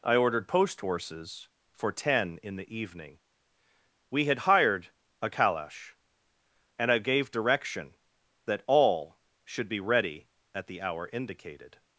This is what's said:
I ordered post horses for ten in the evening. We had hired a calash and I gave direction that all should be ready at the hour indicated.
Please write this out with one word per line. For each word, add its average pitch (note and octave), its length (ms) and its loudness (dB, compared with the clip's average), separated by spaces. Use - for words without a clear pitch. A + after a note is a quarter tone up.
I A#2+ 120 4
ordered A#2 320 2
post F#3 340 0
horses E2+ 640 -6
for - 220 -4
ten G2 500 -2
in G2 140 -10
the F#2 200 -10
evening. F2 440 -12
We C#3+ 160 0
had D3+ 240 0
hired B2 380 4
a A2 80 -4
calash E2+ 680 -2
and A#2+ 120 2
I A#2+ 60 6
gave C3 320 0
direction A2+ 640 -2
that G#2 180 -2
all G2+ 520 4
should A2+ 240 -6
be G#2+ 100 -6
ready G2 480 -2
at G2 140 -8
the F2+ 120 -12
hour F2 320 -6
indicated. F2 680 -12